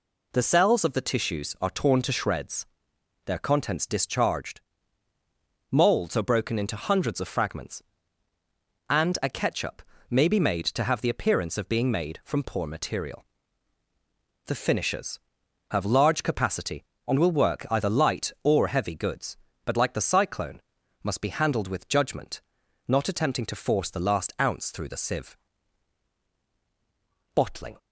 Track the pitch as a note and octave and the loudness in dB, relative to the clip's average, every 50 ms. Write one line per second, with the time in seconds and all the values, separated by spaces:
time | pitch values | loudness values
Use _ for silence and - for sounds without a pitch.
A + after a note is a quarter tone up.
0 | _ _ _ _ _ _ - B2 A#2+ - F3 F3 F#3 G#3 A#3+ A3+ - D#3 - C3 | _ _ _ _ _ _ -2 0 2 4 4 6 6 6 4 4 2 0 0 -2
1 | - - - A#2 - - F2 D2+ C#2+ - - _ F#2 F#2 - - - C#3+ C3 C3 | -2 -2 -2 -2 -2 -2 -4 -4 -6 -8 -6 _ -4 -4 -4 0 2 4 4 4
2 | B2 - - - - A2 F2+ D2+ - - - - - _ _ _ _ _ _ _ | 2 0 -4 -2 0 0 0 -2 -4 -8 -10 -12 -12 _ _ _ _ _ _ _
3 | _ _ _ _ _ - F#2 E2+ - - C#3+ D3 - - F#2+ D#2+ - _ G#2 G2 | _ _ _ _ _ -6 -4 -4 0 2 2 2 2 -2 -4 -4 -4 _ -2 -2
4 | - _ - B2 A#2+ G#2 E2+ C#2+ C2 - - - _ _ _ _ _ _ _ _ | -2 _ 0 2 2 2 2 -2 -6 -10 -16 -16 _ _ _ _ _ _ _ _
5 | _ _ _ _ _ _ _ _ _ _ _ _ _ _ C3+ C#3 E3+ G#3 F3+ A2 | _ _ _ _ _ _ _ _ _ _ _ _ _ _ 2 4 6 6 4 2
6 | F2 E2+ - A#2 G2+ - A#2+ A#2 A2 - A#2 G#2+ G2+ G2 - G2+ - - G3 G3 | 0 -2 -2 -2 2 2 2 2 2 0 -2 -2 -2 -4 -6 -8 -2 0 0 2
7 | D3+ A#2+ F#2+ - F#2 - - - A2 G2 - D2+ A#1 - - - _ _ _ _ | 2 -2 -4 -4 -8 -4 0 -2 -2 -2 -2 -10 -12 -12 -18 -20 _ _ _ _
8 | _ _ _ _ _ _ _ _ _ _ _ _ _ _ _ _ _ _ C#3 D3+ | _ _ _ _ _ _ _ _ _ _ _ _ _ _ _ _ _ _ 0 2
9 | D#3+ F3 F3+ - - C3+ - - - F3 - - - - - - - _ - - | 2 2 0 -2 -4 -4 -4 -2 -4 -4 -2 -4 -8 -8 -10 -12 -20 _ -20 -20
10 | _ _ A#2+ B2+ D3+ F3 G3+ G#3+ D#3+ A2 F2 E2+ D#2+ - - - A2 A2+ C3 A2+ | _ _ 2 2 4 4 4 4 2 2 0 0 -4 -4 -2 -2 0 0 0 0
11 | - A#2+ A#2 - - A3 G#3 A#2+ F2 E2 - - F#2+ _ A#2 A2+ B2 C3 A2+ F2 | 0 -2 -2 0 0 2 2 2 0 -2 -4 -6 -2 _ 0 0 2 0 0 -2
12 | D#2 D2+ D#2+ - _ - - C#3+ C3+ - - G2+ E2 D2+ D#2 D#2 - - A2+ G2 | -4 -6 -8 -12 _ -4 -4 -2 -2 -2 -4 -4 -4 -4 -6 -8 -6 -4 -4 -4
13 | E2 C#2+ - - _ _ _ _ _ _ _ _ _ _ _ _ _ _ _ _ | -4 -6 -10 -12 _ _ _ _ _ _ _ _ _ _ _ _ _ _ _ _
14 | _ _ _ _ _ _ _ _ _ - C#3+ - - - C#3 F#2+ - - - A1+ | _ _ _ _ _ _ _ _ _ -8 -6 -2 0 0 0 0 0 -4 -6 -6
15 | - - - - _ _ _ _ _ _ _ _ _ _ - G2+ F2+ G2+ A#2 C3 | -8 -12 -14 -14 _ _ _ _ _ _ _ _ _ _ -2 -2 2 4 4 6
16 | C#3+ D#3+ D#3 - - - - - B2+ G2+ - - - - D#2+ C#2+ _ _ _ _ | 6 4 4 2 -2 -4 -2 0 -2 -2 -2 -6 -6 -8 -8 -8 _ _ _ _
17 | _ - C3+ C#3 E3 F3+ E3 D3+ A#2+ F2 D2 - - - A2+ A2 G2+ G2+ G#2+ C3 | _ 0 2 4 4 2 4 4 2 2 2 -2 -4 -2 -2 0 0 2 2 4
18 | D#3 C3 G2 - - - - _ _ D3 D3+ C#3+ G2+ F2+ - C3+ A2 - E2 - | 2 2 2 -2 -6 -10 -10 _ _ 4 4 4 4 2 0 -2 -2 -2 -6 -4
19 | - F#2 C2+ - - - - - - _ _ _ _ - G#2 A#2 B2 B2+ - G#2+ | -4 -4 -4 -6 -10 -14 -14 -16 -20 _ _ _ _ -2 0 2 0 0 0 -4
20 | - - - F#3 G#3 - - - F2 C#2 D2 - _ _ _ _ _ _ _ _ | -2 2 2 2 2 2 -2 -8 -8 -8 -8 -16 _ _ _ _ _ _ _ _
21 | - G#2+ - - - G2+ - - D#3 D3+ C3+ A2+ G2 F#2 F#2+ F#2 - _ - C#3+ | -6 -6 -4 -4 -6 -6 -2 0 0 2 2 0 -2 -2 -6 -8 -4 _ 0 0
22 | C#3+ - - D#2 - _ - - _ _ _ _ _ _ _ _ _ - B2 C#3 | 0 0 -4 -12 -10 _ -14 -16 _ _ _ _ _ _ _ _ _ 2 2 2
23 | - - F3 - E3 C#3 B2+ - A2+ - G#2+ - - - A2+ G2 F2+ - - F2+ | 2 0 -2 0 -2 0 0 -2 -4 -4 -8 -6 0 0 0 0 0 -2 -4 0
24 | F2 G2+ G#2 F#2+ - - - - C#3 B2+ F#2 - - - - - D#2+ C#2 - - | 2 2 2 2 0 -4 -2 0 0 0 0 -2 -8 -10 -8 -8 -8 -8 -6 -8
25 | - - F#2+ D2+ - - - _ _ _ _ _ _ _ _ _ _ _ _ _ | -6 -4 -6 -6 -6 -10 -20 _ _ _ _ _ _ _ _ _ _ _ _ _
26 | _ _ _ _ _ _ _ _ _ _ _ _ _ _ _ _ _ _ _ _ | _ _ _ _ _ _ _ _ _ _ _ _ _ _ _ _ _ _ _ _
27 | _ _ _ _ _ _ _ D#3 C3 - - - - - A2 - _ _ | _ _ _ _ _ _ _ 2 2 2 -2 -10 -12 -12 -12 -14 _ _